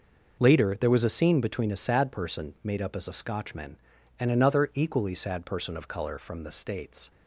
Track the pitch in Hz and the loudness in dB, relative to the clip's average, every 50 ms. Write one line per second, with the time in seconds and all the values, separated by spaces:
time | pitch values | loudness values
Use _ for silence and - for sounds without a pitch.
0 | _ _ _ _ _ _ _ - 123 123 156 147 107 98 101 - 127 120 123 120 | _ _ _ _ _ _ _ 4 6 6 6 6 4 0 0 2 4 4 4 4
1 | 120 113 - - 165 170 175 143 117 110 - - 117 107 101 - - - 117 127 | 4 4 4 4 4 4 4 2 0 0 -2 -2 -2 0 0 0 2 2 2 2
2 | 139 131 - 110 90 82 - - 78 73 - _ - 104 101 101 101 92 - 95 | 0 0 -4 -6 -6 -6 -6 -6 -8 -10 -12 _ -6 -4 -4 -2 -4 -4 -4 -6
3 | - - - - - - 107 107 104 - - 78 76 69 76 _ _ _ _ _ | -6 -2 -2 -2 -2 -2 -6 -6 -6 -8 -12 -12 -12 -12 -16 _ _ _ _ _
4 | _ _ _ - 123 120 120 120 127 139 139 143 147 - _ 139 156 156 - 131 | _ _ _ -4 -2 0 2 4 4 4 4 4 0 0 _ -4 -4 0 0 -2
5 | 104 95 90 - - 98 92 87 82 - 101 87 - - 85 80 82 - - 87 | -2 0 -2 -2 -2 -2 -4 -6 -6 -6 -6 -6 -4 -6 -8 -10 -10 -10 -8 -6
6 | 76 76 73 69 - - 85 85 78 78 - - - - 101 90 71 - - - | -6 -6 -6 -10 -10 -10 -10 -10 -8 -6 -6 -6 -4 -6 -8 -8 -8 -8 -8 -10
7 | - - _ _ _ | -10 -10 _ _ _